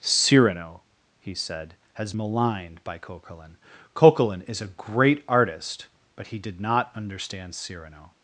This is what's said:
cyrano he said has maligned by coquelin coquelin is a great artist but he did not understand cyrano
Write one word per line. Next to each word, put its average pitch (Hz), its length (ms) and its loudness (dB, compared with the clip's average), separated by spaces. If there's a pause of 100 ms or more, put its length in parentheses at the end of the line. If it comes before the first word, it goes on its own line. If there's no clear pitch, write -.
cyrano 90 800 2 (400)
he 98 120 -12
said 82 420 -12 (180)
has 104 240 -8
maligned 107 680 -4
by 85 140 -10
coquelin 85 580 -18 (380)
coquelin 120 520 6
is 113 140 -8
a 107 60 -8 (100)
great 131 500 2
artist 117 600 0 (300)
but - 120 -14
he 113 100 -10
did 98 220 -12
not 117 340 0
understand 98 600 -12
cyrano 78 580 -16 (120)